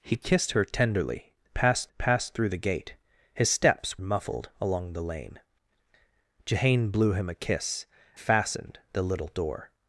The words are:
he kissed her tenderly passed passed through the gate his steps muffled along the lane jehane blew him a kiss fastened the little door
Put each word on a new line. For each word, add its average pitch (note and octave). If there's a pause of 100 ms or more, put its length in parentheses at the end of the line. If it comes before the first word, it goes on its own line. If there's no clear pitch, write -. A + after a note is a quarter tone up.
he -
kissed -
her G2+
tenderly G2 (200)
passed -
passed -
through A2
the F2+
gate F#2 (380)
his A#2
steps -
muffled F#2+ (100)
along F2+
the E2+
lane D#2+ (1040)
jehane A#2+
blew G#2+
him F#2+
a E2+
kiss - (280)
fastened - (140)
the F#2+
little F#2
door D#2+ (180)